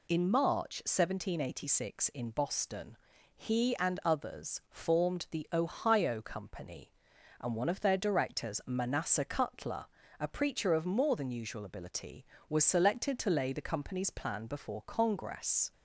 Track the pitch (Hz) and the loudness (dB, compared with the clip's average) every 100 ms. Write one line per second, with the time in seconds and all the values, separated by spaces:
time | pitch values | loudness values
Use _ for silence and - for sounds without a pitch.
0 | - 170 180 240 247 107 - - - - | 2 2 4 4 4 2 -2 -6 -2 2
1 | 175 190 - 170 131 - 147 - 107 - | 2 2 -2 -2 -2 -4 -2 -2 -2 -4
2 | - 139 117 113 143 - - 101 - - | -4 -2 -4 -2 0 -2 -4 -8 -10 -16
3 | _ - _ _ - 226 247 247 180 180 | _ -20 _ _ 0 2 2 2 0 0
4 | 165 156 - - 160 - _ - - 165 | 2 2 0 -8 -8 -10 _ -6 2 4
5 | 180 180 - 160 - 165 170 - 226 220 | 4 0 -4 -6 -2 0 0 0 4 4
6 | 151 113 - 110 101 - 117 80 - _ | 4 -2 -6 -10 -8 -12 -10 -12 -14 _
7 | _ - - - 123 110 135 190 202 190 | _ -20 -20 -8 -4 0 0 0 2 2
8 | 208 190 127 - 113 104 - 127 123 143 | 2 2 0 -4 -6 -6 -4 -2 0 0
9 | 165 - 139 - 262 - - 92 - _ | 0 0 0 0 0 -2 -6 -6 -8 _
10 | - - 151 - 285 - 190 160 170 208 | -20 -8 -6 0 -2 2 2 4 4 2
11 | 302 190 131 120 110 110 98 98 85 - | 2 2 0 -4 -4 -6 -8 -8 -8 -8
12 | 76 67 - - - 151 147 175 190 247 | -10 -14 -18 -20 -2 2 4 6 6 4
13 | - 254 214 156 131 135 - 151 143 185 | -2 -2 2 2 2 -4 -2 -4 -2 -4
14 | 196 - 131 104 113 147 - 104 - - | -4 -4 -4 -4 -6 -6 -6 -8 -4 2
15 | 226 202 104 - - - - _ | 2 2 -4 -6 -4 -2 -4 _